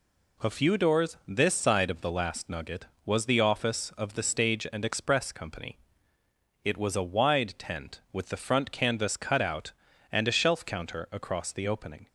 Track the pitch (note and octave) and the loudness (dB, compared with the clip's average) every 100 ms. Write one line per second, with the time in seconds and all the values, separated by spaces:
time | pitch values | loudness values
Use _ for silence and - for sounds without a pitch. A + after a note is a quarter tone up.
0 | _ _ _ _ A2 - D3 G3+ F3 D#3 | _ _ _ _ -4 2 2 4 4 4
1 | E3 - - G2 E3+ - B2+ G#2 F#2 E2 | 2 -6 -6 2 4 4 4 4 2 0
2 | F2 F2 E2+ - - E2+ D#2+ E2 - _ | -2 -2 -2 -4 -8 -8 -6 -10 -12 _
3 | - A2 A2+ A#2+ G#2+ G#2 A#2 A2+ - - | 0 0 4 4 4 4 0 -2 -8 -6
4 | G#2+ A2 - - A2+ A2+ - A2 A2+ - | -6 -2 -2 2 2 2 -4 -4 -4 -4
5 | - C3+ - - D#2+ - - - _ _ | 0 0 0 -10 -12 -10 -12 -14 _ _
6 | _ _ _ _ _ _ G#2 G#2 G#2 G2 | _ _ _ _ _ _ -2 0 0 0
7 | F2+ G2 C3+ D3 A2 - - D#2+ C#2 - | 0 4 4 4 0 -8 -8 -8 -8 -18
8 | _ F#2+ - G2 - B2+ C#3 - B2 A#2 | _ -6 -6 -8 2 2 2 0 0 2
9 | G#2 - - C#3+ F#2+ D#2 - _ _ _ | -2 -2 0 2 2 -2 -8 _ _ _
10 | _ - A2+ - E3 E3+ - G2+ E2 E2 | _ 0 0 2 2 0 -2 -8 -6 -8
11 | E2 G2+ - F2+ - - G2 G#2+ - D2+ | -8 -10 -4 -4 -4 -4 -2 -4 -6 -14
12 | - | -16